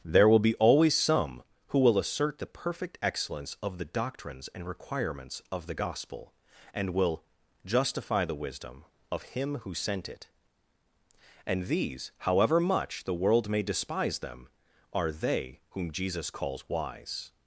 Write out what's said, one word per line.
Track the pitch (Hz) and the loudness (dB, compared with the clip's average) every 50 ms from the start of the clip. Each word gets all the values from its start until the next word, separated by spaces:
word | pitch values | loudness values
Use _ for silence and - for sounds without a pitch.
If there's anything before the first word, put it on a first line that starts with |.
| - | -8
There | 85 80 95 104 | 6 8 8 10
will | 110 113 110 | 10 8 8
be | 104 113 110 | 8 4 4
always | - 110 113 135 147 165 156 - | 6 6 6 8 8 6 4 4
some | - - - 160 135 85 69 64 62 - _ _ _ _ | 2 2 2 2 2 0 -2 -6 -14 -18 _ _ _ _
who | _ - 139 | _ 2 6
will | 131 120 107 98 | 6 6 6 6
assert | 92 - - - 147 151 - - | 0 0 -2 -2 -2 -2 -2 -8
the | - - - - | -12 -12 -12 -6
perfect | - 170 165 - 185 170 - - - | -6 -6 -4 -4 -8 -10 -6 -2 -2
excellence | 98 - - - - 82 73 71 - - _ | -2 -2 -2 -6 -4 -6 -8 -8 -10 -10 _
of | - 101 92 | -6 -6 -4
the | 87 87 | -6 -8
doctrines | 78 - 117 117 127 - - - 73 69 65 65 - - | -4 -4 -4 -4 -4 -8 -10 -12 -12 -12 -10 -14 -12 -10
and | - 87 | -8 -8
requirements | - - - - - 139 139 113 85 73 69 65 65 - - _ _ | -8 -8 -10 -8 -6 -4 -2 -2 -2 -2 -6 -10 -12 -14 -14 _ _
of | 95 90 80 | -8 -6 -6
the | 82 82 | -6 -4
Gospel, | - 107 92 80 - - _ - 57 57 - _ _ _ _ - - - - - | -4 -2 -4 -4 -8 -10 _ -12 -12 -12 -16 _ _ _ _ -20 -20 -20 -10 -6
and | 104 98 92 | -4 -4 0
will | 85 95 92 87 80 - _ _ _ _ _ _ _ _ - | 2 2 2 2 0 -2 _ _ _ _ _ _ _ _ -6
"justify | 92 110 123 135 - - 143 - - 113 101 90 | 0 0 2 2 0 -4 -6 -4 0 0 0 0
the | 80 78 71 | 0 -2 -4
wisdom" | 73 69 69 - - 62 65 69 - _ _ _ _ _ | -6 -8 -8 -10 -14 -14 -14 -16 -20 _ _ _ _ _
of | 90 87 - - - | -6 -6 -6 -6 -6
Him | 127 139 143 143 | -6 -4 -4 -4
who | 123 - 101 85 | -6 -6 -8 -8
sent | - - - 101 98 90 | -6 -4 -4 -4 -4 -6
it. | - - - - _ _ _ _ _ _ _ _ _ _ _ _ _ _ _ _ _ _ _ - - - - - | -10 -14 -14 -18 _ _ _ _ _ _ _ _ _ _ _ _ _ _ _ _ _ _ _ -20 -20 -20 -12 -4
And | - 95 92 90 | -4 -2 -2 -2
these, | 98 147 190 151 80 65 65 - - _ _ | -2 -2 -2 -2 -4 -6 -10 -12 -14 _ _
however | - 92 92 95 104 120 156 170 | 0 2 4 4 4 4 4 2
much | 170 185 190 117 69 - - - - | 2 2 0 0 -2 -4 -10 -8 -6
the | - 90 | -4 -4
world | 85 92 101 113 120 107 104 | 0 4 4 4 4 2 0
may | 107 104 | -2 -2
despise | 98 98 95 - - - 151 185 175 104 78 - | 0 -2 -4 -4 -4 -6 -4 -4 -2 -2 -4 -6
them, | - 65 62 64 64 - _ _ _ _ _ _ _ _ - | -8 -10 -10 -14 -18 -20 _ _ _ _ _ _ _ _ -2
are | 98 85 80 | -2 -2 -2
they | 78 78 104 131 143 92 67 64 67 _ _ _ | -2 -2 -2 0 0 -2 -2 -6 -12 _ _ _
whom | - 98 90 82 | -6 -4 -4 -4
Jesus | 78 92 92 95 82 85 78 - | -2 -4 -4 -2 -2 -4 -6 -6
calls | - - - 69 67 67 - | -6 -4 -4 -4 -4 -8 -8
wise. | - 87 80 76 67 60 57 57 - - - - - _ _ _ | -6 -4 -4 -4 -6 -8 -12 -12 -12 -12 -12 -12 -14 _ _ _